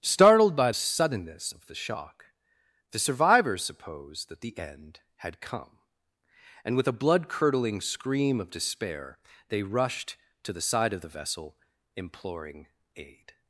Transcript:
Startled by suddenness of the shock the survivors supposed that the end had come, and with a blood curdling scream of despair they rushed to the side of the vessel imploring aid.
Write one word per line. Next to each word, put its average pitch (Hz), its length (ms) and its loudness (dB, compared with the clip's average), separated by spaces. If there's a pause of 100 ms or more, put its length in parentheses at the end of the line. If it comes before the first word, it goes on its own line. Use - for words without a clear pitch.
Startled 214 520 8
by 127 180 4
suddenness 98 760 -4
of - 160 -20
the - 80 -18
shock - 520 -10 (680)
the 113 60 -6
survivors 151 640 4
supposed 73 640 -12
that 82 120 -16
the - 180 -10
end 76 400 -14 (180)
had 85 240 -12
come, - 380 -10 (880)
and 123 120 0
with 131 120 2
a 123 100 -2
blood 160 300 2
curdling 123 520 0
scream 135 580 -2
of 92 120 -6
despair 76 680 -8 (300)
they 104 160 -2
rushed 123 520 -4 (280)
to 101 80 -10
the 85 80 -10
side 113 320 0
of 90 80 -6
the 85 80 -14
vessel 78 480 -10 (400)
imploring 80 720 -12 (260)
aid. - 380 -20 (180)